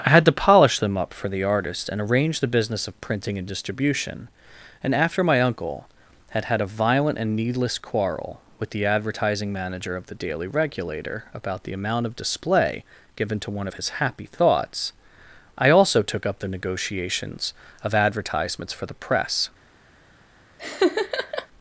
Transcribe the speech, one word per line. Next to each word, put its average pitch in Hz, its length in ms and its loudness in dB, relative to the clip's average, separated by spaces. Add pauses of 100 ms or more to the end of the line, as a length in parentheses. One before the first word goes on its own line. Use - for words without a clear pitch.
I - 60 4
had 160 160 8
to 170 60 8
polish 185 480 6
them 101 180 0
up 90 160 -2
for - 160 -6
the 95 140 -2
artist 95 440 0
and 104 140 -4
arrange 131 380 2
the 135 80 0
business 113 400 0
of 101 140 -14
printing 104 360 -4
and 92 80 -4
distribution, 131 840 -4 (540)
and 131 120 2
after 165 280 2
my 156 160 6
uncle 110 500 0 (400)
had 110 160 -2
had 113 140 0
a 104 60 2
violent 117 540 2
and 110 160 0
needless 120 420 -2
quarrel - 640 -4 (180)
with 107 120 -6
the 101 140 -2
advertising 107 680 0
manager 92 420 -6
of 90 120 -8
the - 80 -12
Daily 82 320 -6
Regulator 98 760 -4 (100)
about 95 300 -6
the 101 80 -8
amount 110 340 -2
of 113 80 -8
display - 680 0 (320)
given 107 260 -4
to - 100 -8
one 101 160 -4
of 95 100 -6
his - 240 -8
happy 147 300 -4
thoughts, - 640 0 (640)
I 127 120 4
also 170 340 6
took - 220 -4
up 101 140 -2
the 98 100 -6
negotiations 92 1040 -4 (300)
of 104 100 -2
advertisements 101 800 0
for - 140 -8
the - 80 -14
press. - 540 -2 (2000)